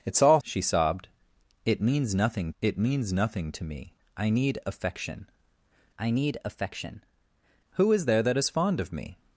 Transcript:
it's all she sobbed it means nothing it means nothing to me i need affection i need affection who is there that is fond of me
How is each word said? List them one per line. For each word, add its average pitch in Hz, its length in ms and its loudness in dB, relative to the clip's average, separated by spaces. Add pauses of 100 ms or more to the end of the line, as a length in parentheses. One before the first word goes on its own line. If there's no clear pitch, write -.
it's - 200 2
all 147 180 6
she - 200 -4
sobbed 82 480 0 (540)
it 113 160 0
means 120 360 0
nothing 95 440 0
it 110 160 0
means 117 380 0
nothing 92 380 -2
to - 120 -8
me 76 300 -10 (240)
i 107 100 0
need 131 380 0
affection - 640 -8 (680)
i 117 100 -2
need 135 360 0
affection - 600 -8 (680)
who 208 200 2
is 190 140 2
there 113 160 4
that 123 160 2
is 135 100 0
fond 175 320 0
of 95 120 -4
me 82 260 -8 (180)